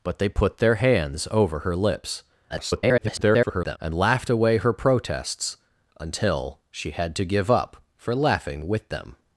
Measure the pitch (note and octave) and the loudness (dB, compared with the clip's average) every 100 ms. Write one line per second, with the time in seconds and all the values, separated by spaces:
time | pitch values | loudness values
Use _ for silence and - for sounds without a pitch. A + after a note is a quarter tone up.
0 | - - G2+ - G2 - A2+ G#2+ B2+ A2+ | -8 -2 -2 2 0 2 2 4 2 2
1 | D2 D#2 - A2 F#2+ D2+ F#2 F2 G2+ - | 0 -6 -2 0 0 0 -4 0 0 -2
2 | - - _ _ _ - - - A2 G2+ | -8 -12 _ _ _ -10 -4 0 2 2
3 | G#2+ - G#2+ A2 A#2+ F#2+ D2+ - D#2+ E2 | 0 0 4 4 2 -2 -6 -6 -4 0
4 | G2+ B2+ - A#2 A2+ A2+ B2 A2+ C3+ B2+ | 2 2 0 2 4 4 2 2 2 2
5 | - C#2 C2 - - - _ _ _ - | 0 -6 -6 -8 -8 -10 _ _ _ -12
6 | D#2+ - G#2+ D2 B1+ - _ - - - | -10 -2 0 0 -4 -10 _ -10 -8 -4
7 | E2+ D#2+ F#2 G2+ G2 A#2 - - _ _ | -4 -2 0 0 4 2 2 -10 _ _
8 | - B2 D3 G2+ - D2 D#2+ A2 _ - | -4 0 2 0 -2 -8 -4 -4 _ -10
9 | - - _ | -10 -20 _